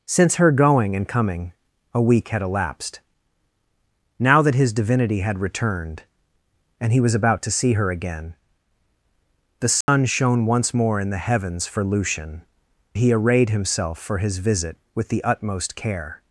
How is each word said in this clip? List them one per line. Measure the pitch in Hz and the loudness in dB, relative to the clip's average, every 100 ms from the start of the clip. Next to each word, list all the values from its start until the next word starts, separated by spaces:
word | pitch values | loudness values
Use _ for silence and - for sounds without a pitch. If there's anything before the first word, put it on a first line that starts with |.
Since | - - 170 | -2 2 4
her | - 175 | 6 4
going | 135 143 139 101 | 6 4 4 2
and | 98 101 | -2 -2
coming | 123 107 87 87 _ _ _ _ | -2 -2 -4 -10 _ _ _ _
a | 123 | 0
week | 117 120 - | 4 2 2
had | 110 | -4
elapsed. | 95 98 85 64 - - _ _ _ _ _ _ _ _ _ _ _ _ | -2 -2 -4 -6 -14 -14 _ _ _ _ _ _ _ _ _ _ _ _
Now | 123 147 | 4 6
that | 151 | 6
his | 127 131 | 2 2
divinity | 110 104 127 117 104 | 0 0 2 2 0
had | 101 95 | -2 -4
returned, | 95 - 113 92 80 82 _ _ _ _ _ _ _ _ | -6 -2 -4 -4 -8 -12 _ _ _ _ _ _ _ _
and | 113 | 0
he | 127 | 2
was | 120 | 2
about | 110 113 113 | 2 2 0
to | - | -2
see | - 127 | -2 0
her | 107 98 | 0 0
again, | 87 90 80 82 - _ _ _ _ _ _ _ _ _ _ _ _ | -4 -8 -10 -12 -16 _ _ _ _ _ _ _ _ _ _ _ _
the | 120 | -2
sun | - - 139 | 0 2 2
shone | 127 - 127 120 | 2 2 2 2
once | 110 120 117 | 2 0 0
more | 120 113 104 | 0 0 0
in | 98 | -2
the | 98 | -6
heavens | 92 117 92 87 - | -2 -2 -2 -6 -6
for | - | -4
Lucian, | 98 104 92 - 78 78 _ _ _ _ _ 104 | 0 0 -2 -6 -10 -14 _ _ _ _ _ 0
he | 123 | 2
arrayed | 113 110 123 117 | 2 2 4 2
himself | 107 95 - 85 80 | 0 -2 -4 -4 -6
for | - 101 | -6 -4
his | 104 92 | -2 -2
visit | 104 101 82 - _ | 0 0 -2 -12 _
with | - 107 | -6 -4
the | 110 | -2
utmost | 117 120 107 95 - | -2 -2 -4 -6 -6
care. | - 113 92 78 - _ | -8 -6 -6 -10 -16 _